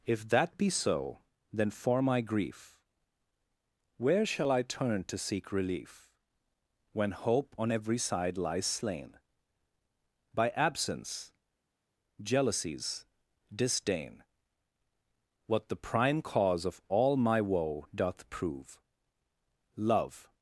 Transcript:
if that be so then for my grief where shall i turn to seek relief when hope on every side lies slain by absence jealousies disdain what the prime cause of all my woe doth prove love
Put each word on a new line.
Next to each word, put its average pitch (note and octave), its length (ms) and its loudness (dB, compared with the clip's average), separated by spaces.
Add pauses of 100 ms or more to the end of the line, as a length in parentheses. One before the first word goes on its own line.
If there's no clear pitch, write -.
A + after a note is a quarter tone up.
if A2 240 0
that C#3 280 4
be G2+ 120 2
so C#2+ 500 -2 (340)
then G#2+ 160 0
for B2 320 0
my B2+ 200 2
grief G#2+ 600 -4 (1160)
where E3+ 280 2
shall D3+ 240 -2
i C3 140 2
turn A2+ 400 -2
to - 140 -6
seek - 340 -4
relief F#2 600 -4 (800)
when G#2 200 0
hope A#2+ 480 0
on A2+ 140 2
every A2+ 260 0
side F2+ 400 -2
lies F2 300 -2
slain D2 500 -4 (1160)
by A2+ 160 4
absence B2 840 -4 (880)
jealousies G#2 840 0 (480)
disdain F#2+ 680 -2 (1200)
what A2 220 0
the F#2+ 60 -2
prime C3+ 460 0
cause F#2 440 2
of - 220 -6
all C3 280 2
my A2+ 260 2
woe D#2+ 520 0
doth F#2+ 360 -2
prove C#2 500 -8 (960)
love G#2+ 540 0 (120)